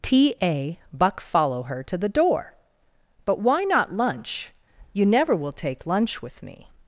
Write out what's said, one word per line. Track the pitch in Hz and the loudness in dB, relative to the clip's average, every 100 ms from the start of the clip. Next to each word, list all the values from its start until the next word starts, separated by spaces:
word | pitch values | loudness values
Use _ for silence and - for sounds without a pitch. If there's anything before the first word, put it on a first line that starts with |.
T. | - 262 285 - | 4 4 4 2
A. | 180 147 139 170 _ | -2 -2 -6 -10 _
Buck | 139 185 - | 0 0 0
follow | - 170 147 123 | -2 0 0 -2
her | 123 131 | -6 -8
to | 131 175 | -6 -4
the | 208 | 0
door. | 294 349 185 - _ _ _ _ _ _ _ | 2 2 2 -4 _ _ _ _ _ _ _
"But | - 190 | -4 0
why | 220 311 | 2 0
not | 392 294 - | 2 0 0
lunch? | 190 240 170 220 - - _ _ _ - | -2 -2 -2 -10 -12 -14 _ _ _ -10
You | 196 | 0
never | 202 233 320 | 4 4 4
will | 185 143 | 0 -2
take | - 147 131 | -6 -6 -6
lunch | 160 190 226 - | -2 0 -2 -4
with | 123 - | -12 -14
me. | 147 - - - | -18 -18 -20 -20